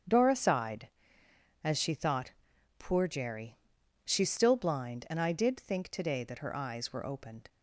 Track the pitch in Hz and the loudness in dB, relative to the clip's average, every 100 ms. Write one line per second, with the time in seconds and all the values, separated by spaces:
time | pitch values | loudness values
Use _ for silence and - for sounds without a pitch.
0 | - 240 254 262 - 135 113 110 - _ | 6 6 6 6 4 2 0 -8 -12 _
1 | _ _ _ _ _ _ 156 151 - 151 | _ _ _ _ _ _ -2 0 0 0
2 | 160 131 131 _ _ _ _ _ - 180 | 0 -2 -4 _ _ _ _ _ 0 2
3 | 185 147 120 110 113 - _ _ _ _ | 2 -2 -6 -6 -10 -16 _ _ _ _
4 | - - 190 - 233 254 175 139 123 120 | -4 0 0 4 4 4 2 -2 -4 -8
5 | - 160 165 165 233 254 - 185 180 - | -6 -2 0 2 0 -2 -6 -6 -4 -4
6 | 170 131 117 123 143 139 131 117 117 123 | -2 -2 -4 -8 -6 -6 -6 -6 -6 -6
7 | - 139 113 113 - _ | -6 -8 -10 -16 -18 _